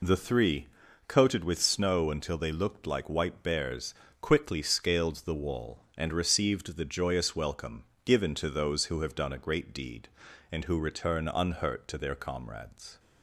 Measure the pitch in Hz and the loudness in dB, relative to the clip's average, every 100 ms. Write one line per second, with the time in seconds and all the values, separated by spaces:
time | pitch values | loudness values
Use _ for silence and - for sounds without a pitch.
0 | 90 95 - 120 101 71 - - - - | 4 2 4 4 4 2 -6 -20 -20 -20
1 | - 139 131 107 85 85 - - 98 90 | 2 6 6 4 0 0 0 2 4 4
2 | 78 76 - 82 80 78 101 - 80 69 | 2 0 -2 -2 -2 0 -2 -2 -4 -4
3 | - 78 87 - 87 82 65 62 - - | -2 0 0 -2 -2 -2 -2 -6 -10 -14
4 | - _ - 151 - 82 - - 87 85 | -20 _ 4 4 4 -2 0 0 2 2
5 | 82 73 - 78 71 64 57 - _ - | 2 -2 -6 -4 -4 -6 -8 -14 _ -6
6 | 80 82 85 - 104 101 - 82 76 87 | -2 0 2 2 2 0 -4 -8 -6 0
7 | 87 87 80 82 76 71 64 58 - _ | 2 2 0 -2 -4 -4 -10 -12 -18 _
8 | - 123 90 71 80 71 73 73 - 80 | 4 4 4 -2 -4 0 0 0 -2 -2
9 | 78 - 71 67 - 82 - 69 64 57 | -2 -2 -4 -4 -2 -2 -4 -10 -10 -10
10 | - - - - - 80 78 82 78 - | -18 -20 -20 -20 -8 -6 0 0 0 -2
11 | 87 82 78 - 90 85 76 60 - 76 | -2 0 0 0 0 0 -4 -4 -10 -6
12 | 71 69 - 64 58 53 - - - - | -6 -6 -6 -8 -10 -12 -14 -18 -20 -20
13 | _ _ | _ _